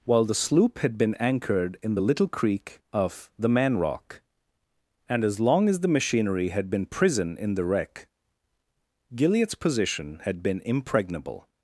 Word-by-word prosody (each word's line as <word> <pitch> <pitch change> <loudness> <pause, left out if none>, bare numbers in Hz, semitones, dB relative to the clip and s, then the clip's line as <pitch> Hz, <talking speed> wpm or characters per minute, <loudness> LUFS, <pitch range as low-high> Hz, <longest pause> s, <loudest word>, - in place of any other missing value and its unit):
While 115 -1 +4
the 110 -1 -2
sloop 190 +11 +3
had 130 -7 -1
been 110 -1 +2
anchored 105 -7 -1
in 110 -1 -1
the 100 - 0
little 145 - +2
creek 100 -8 -3
of - - -3
"The 115 +1 +1
Man 125 +1 +3
Rock," - - -4 0.9
and 120 -2 -1
as 105 -1 0
long 170 - +4
as 190 -2 +1
the 190 - 0
machinery 110 - +1
had 95 +1 -4
been 95 -1 -2
prison 95 - 0
in 105 -2 -3
the 90 -2 -1
wreck, 100 +3 -3 1.1
Gilliatt's 200 - +2
position 80 - -2
had 90 -3 -5
been 95 -1 -1
impregnable. 110 - -3
110 Hz, 160 wpm, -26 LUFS, 95-140 Hz, 1.1 s, While